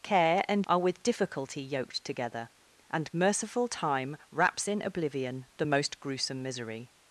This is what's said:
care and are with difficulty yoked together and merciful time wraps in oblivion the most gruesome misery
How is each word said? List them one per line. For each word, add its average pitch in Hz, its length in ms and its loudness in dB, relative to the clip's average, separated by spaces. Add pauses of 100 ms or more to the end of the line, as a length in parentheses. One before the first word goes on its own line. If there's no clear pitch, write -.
care 180 440 6
and 202 200 2
are 175 120 4
with 180 240 0
difficulty 151 600 0
yoked 135 420 -4
together 117 460 -6 (400)
and 160 220 -2
merciful 208 560 2
time 139 480 -2 (140)
wraps - 360 2
in 208 160 -2
oblivion 131 640 -4 (120)
the 156 100 0
most 143 360 0
gruesome 135 420 -4
misery 120 480 -8 (200)